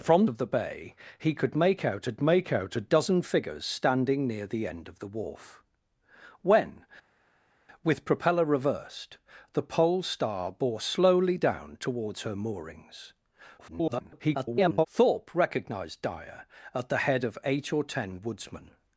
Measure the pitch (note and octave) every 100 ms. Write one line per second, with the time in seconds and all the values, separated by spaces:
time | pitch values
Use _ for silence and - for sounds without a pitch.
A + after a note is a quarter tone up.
0 | - E3+ A3 A2+ B2 B2 E2+ D2 D#2+ _
1 | - - D#3+ D3 - D3 F3+ F#3+ C3+ G2+
2 | - A2+ C#3+ F#3 - A#2+ F#2+ C3 G2+ D#3+
3 | - F#3 - E3+ - D2+ - - C#3+ C3
4 | B2+ C#3 C3 G#2+ G2+ A2+ G2+ E2 D#2+ F#2
5 | G#2 G#2+ F2+ - - - _ _ _ _
6 | _ - - - F3 G#3 F2 - _ -
7 | _ _ _ _ _ _ _ - D#3+ C#3+
8 | - C3+ E3 F3 D#3 C#3+ C#3 F#2+ - -
9 | - - _ - _ - - - E3 F#3
10 | F3 - A#2+ G2 F2+ F#2+ C3 A2 - -
11 | F#3 F3+ F#3 F3+ C#3+ F#2 D2+ D2 - A#2+
12 | G#2+ G2 A2+ G2+ A2 G2 D#2+ D#2+ E2 -
13 | - _ _ _ - - - E3+ D#3+ D#3+
14 | - - D3+ C#3 C3 A#2+ F#3 G#2+ D#3+ -
15 | A#3+ G#2 - E3+ E3+ C3 - G2+ E2+ -
16 | A#2 E2 D#2+ - - - - B2+ B2 C3+
17 | - C3 B2 - C#3+ C#3+ - D3+ C#3+ C#3
18 | G2+ F#2 A2 G#2+ - - C#2+ _ _